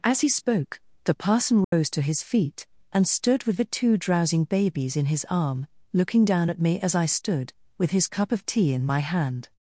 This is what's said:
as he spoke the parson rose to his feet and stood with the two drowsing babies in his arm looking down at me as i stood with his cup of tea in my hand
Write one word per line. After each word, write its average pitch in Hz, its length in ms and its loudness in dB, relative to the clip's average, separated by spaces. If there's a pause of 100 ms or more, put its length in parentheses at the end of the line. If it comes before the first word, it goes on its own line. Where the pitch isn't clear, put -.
as 247 180 2
he 302 100 2
spoke - 500 -2 (260)
the 165 100 2
parson 214 460 2
rose 170 300 0
to 151 100 -4
his 151 220 -2
feet - 440 -2 (260)
and 190 140 4
stood - 360 0
with 196 140 -2
the 233 80 -2
two 226 320 0
drowsing 170 480 0
babies 160 500 -2
in 143 120 0
his 151 220 -2
arm 143 380 -2 (260)
looking 196 320 2
down 175 240 2
at 170 120 -4
me 165 180 2
as 185 160 -2
i 175 100 2
stood 156 480 -4 (260)
with 175 120 0
his 190 160 0
cup - 240 -4
of 214 160 -4
tea 175 260 0
in 131 120 -2
my 139 160 0
hand 143 480 -4 (240)